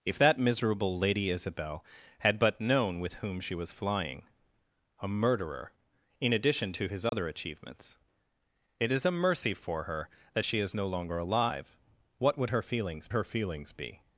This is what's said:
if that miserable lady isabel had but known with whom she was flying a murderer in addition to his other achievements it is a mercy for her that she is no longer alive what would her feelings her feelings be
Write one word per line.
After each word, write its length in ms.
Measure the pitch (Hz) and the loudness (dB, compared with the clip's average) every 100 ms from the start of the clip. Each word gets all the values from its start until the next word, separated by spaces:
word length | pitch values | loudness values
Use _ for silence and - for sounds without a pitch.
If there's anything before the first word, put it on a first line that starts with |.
if 140 | - - | -4 4
that 220 | 147 143 | 4 6
miserable 580 | 123 117 113 104 98 90 | 2 4 2 2 0 2
lady 320 | 98 101 95 | 2 2 0
isabel 540 | 90 95 82 76 76 - - - _ | -2 -4 -6 -6 -8 -12 -20 -20 _
had 200 | 107 104 | 4 6
but 220 | 110 - | 4 4
known 380 | 110 135 107 87 | 2 2 2 0
with 160 | 90 | -4
whom 240 | - 107 90 | -4 -4 -4
she 140 | - | -4
was 180 | 85 85 | -4 -6
flying 520 | - 101 101 78 67 - _ _ _ _ _ _ _ | -4 0 0 -2 -8 -16 _ _ _ _ _ _ _
a 80 | 98 | -4
murderer 680 | 101 117 120 82 67 65 _ _ _ _ _ | 2 2 2 -2 -6 -10 _ _ _ _ _
in 140 | 120 | 0
addition 380 | 113 131 147 98 | 2 2 0 -4
to 140 | 87 95 | -4 -4
his 180 | 98 | -2
other 220 | 82 104 85 | -2 -2 -4
achievements 720 | - - 73 60 - - - _ _ _ _ _ _ _ _ | -6 -10 -10 -14 -16 -20 -20 _ _ _ _ _ _ _ _
it 120 | 117 | 0
is 140 | 131 | 2
a 60 | 180 | 2
mercy 420 | 175 180 175 113 | 2 0 2 -2
for 300 | 95 - 80 | -4 -4 -4
her 260 | 78 78 76 - - | -4 -6 -8 -14 -6
that 120 | - | -4
she 160 | - 110 | -2 -2
is 140 | 101 | -2
no 120 | 107 98 | -2 -2
longer 320 | 90 87 85 | -2 -4 -4
alive 600 | 87 110 117 71 - _ _ _ _ _ | 0 0 0 -2 -10 _ _ _ _ _
what 200 | 131 143 | 0 2
would 120 | 123 | -2
her 120 | 120 | -2
feelings 460 | - 120 98 78 - | -2 -4 -2 -6 -4
her 120 | 120 | -4
feelings 480 | 98 113 101 76 71 | -2 -4 -4 -6 -10
be 320 | - 64 - _ | -10 -12 -12 _